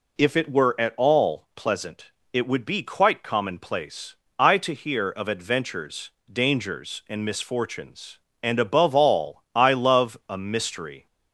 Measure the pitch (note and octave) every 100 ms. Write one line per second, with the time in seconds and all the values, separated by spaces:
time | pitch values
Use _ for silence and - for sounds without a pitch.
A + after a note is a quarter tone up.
0 | _ - C#3+ E3 D#3 C3+ B2+ - A2+ -
1 | C3+ D3+ F#2+ D2+ _ - A2+ G2 F2 -
2 | - _ _ B2 B2 C3+ A2 G3+ C3+ -
3 | G3+ E3 - A2 G2 F2+ - G2 D2 -
4 | - _ _ - C#3 F#3+ F3+ D3 D3+ B2+
5 | G2 G#2 G#2 F#2+ F2 B2+ B2 F#2 D2 -
6 | - _ _ G#2+ C3 C#3 G2+ D2 C2+ -
7 | - G#2+ G#2+ G#2 - B2 A2 - C2+ -
8 | - - _ _ A#2 A#2+ A2 C#3+ E3+ C3+
9 | D3 F#2 D2 - _ A#2 B2+ C3 B2+ B2+
10 | A#2+ - - F#2+ G2 A2 - - D#2 C#2
11 | _ _ _